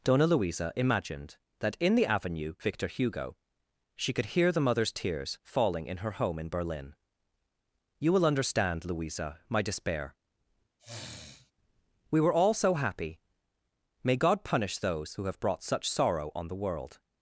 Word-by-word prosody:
Dona 130 +4 +6
Luisa 85 - +1
imagined 110 - -1 0.2
that 105 - -1
in 180 +4 +4
the 235 -1 +5
avenue 85 -6 -2
Victor - - -2
Hugo, - - -3 0.6
she - - -1
could 105 - -3
hear 175 0 +6
the 170 -2 +1
mother's 115 -5 +3
tears 70 - -4
falling 80 -2 0
in 90 +3 -7
her 110 +4 -4
home 85 -5 -2
in 80 +1 -7
Berlin. 80 -5 -5 1.0
"You 160 +3 +3
will 190 -2 +5
understand, 115 - +2
Luisa, 80 -3 -5
my - - +2
despair.... - - -4 2.0
We 155 - +5
were 165 +3 +5
all 185 +6 +6
so 195 -4 +3
happy! 90 - -3 0.8
May 125 0 +3
God 180 +9 +4
punish 100 -4 -1
those 75 -3 -3
who 100 - -6
have 95 - -5
brought - - -1
such - - -2
sorrow 75 0 +1
on 85 -1 -6
the 90 +3 -8
world! 90 -6 -5
100 Hz, 155 wpm, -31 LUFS, -, 2.0 s, Dona